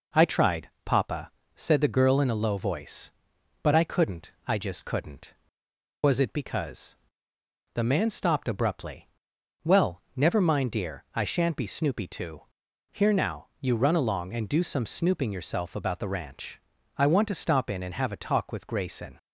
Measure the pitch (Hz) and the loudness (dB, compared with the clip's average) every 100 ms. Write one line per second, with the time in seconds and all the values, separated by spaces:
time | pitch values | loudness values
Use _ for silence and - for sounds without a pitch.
0 | _ 156 170 - 113 82 - _ - 113 | _ 4 4 4 2 2 -6 _ 0 0
1 | - 80 - _ _ - - 147 139 120 | 2 -6 -8 _ _ -12 0 2 4 4
2 | 131 139 135 110 110 101 101 80 71 - | 4 4 2 0 0 0 -2 -4 -6 -8
3 | - _ _ _ _ _ 156 156 165 - | -10 _ _ _ _ _ 2 2 2 0
4 | 139 85 - _ - 110 101 90 - 104 | 0 -2 -12 _ -4 -4 -2 -6 -4 -4
5 | 80 67 - _ _ _ _ _ _ _ | -4 -14 -18 _ _ _ _ _ _ _
6 | 143 123 127 151 - 107 78 64 - - | 0 2 0 -2 -4 -4 -4 -8 -12 -14
7 | _ _ _ _ _ _ _ - 117 143 | _ _ _ _ _ _ _ -2 0 2
8 | 220 - 180 151 - 104 110 - 160 135 | 0 0 0 0 -2 0 -2 -2 -12 -12
9 | _ _ _ _ _ _ 156 190 113 87 | _ _ _ _ _ _ 2 4 4 -2
10 | _ 123 151 214 175 143 131 110 85 69 | _ 0 2 4 2 2 0 -2 -4 -8
11 | _ 113 104 - 170 160 110 - 151 123 | _ -4 -2 2 0 0 -4 0 0 -2
12 | 90 - 87 78 _ _ _ _ _ - | -6 -6 -8 -8 _ _ _ _ _ 0
13 | 208 202 98 78 - _ 127 117 139 170 | 2 2 0 -4 -12 _ 0 2 2 2
14 | 120 95 90 117 107 151 180 139 113 - | 2 0 -2 -4 0 0 0 -2 -2 0
15 | 170 180 120 95 - 98 87 104 92 90 | 0 0 -2 -2 -4 -4 -4 -4 -4 -2
16 | 101 95 78 - - - _ _ _ - | -2 -4 -6 -10 -12 -12 _ _ _ 0
17 | 143 180 220 190 - 143 - 95 92 92 | 4 4 2 0 2 2 0 -4 -4 -4
18 | 127 104 - 131 - 107 - 110 90 - | -4 -4 -2 -2 -2 -10 -4 -4 -2 -6
19 | 82 - _ | -8 -14 _